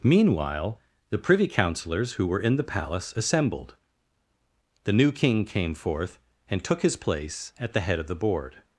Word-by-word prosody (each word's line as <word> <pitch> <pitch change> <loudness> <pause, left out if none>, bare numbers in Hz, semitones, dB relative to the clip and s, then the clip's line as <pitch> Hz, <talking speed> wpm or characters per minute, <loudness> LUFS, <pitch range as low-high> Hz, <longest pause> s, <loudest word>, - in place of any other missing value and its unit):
Meanwhile 110 - +4 0.3
the - - -1
Privy 190 +2 +5
Councillors 90 - 0
who 95 - -1
were 90 +2 0
in 115 +4 +3
the 150 - 0
palace 85 - -5
assembled. 120 +4 0 1.1
The 105 - 0
new 135 +7 +6
King 125 -7 +2
came 100 -6 -2
forth, 75 - -5 0.3
and - - -3
took - - 0
his - - +3
place 75 0 -5
at - - -6
the - - +3
head 85 - 0
of 80 - -7
the 90 - -5
board. 105 +5 -3
105 Hz, 170 wpm, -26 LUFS, 85-130 Hz, 1.1 s, new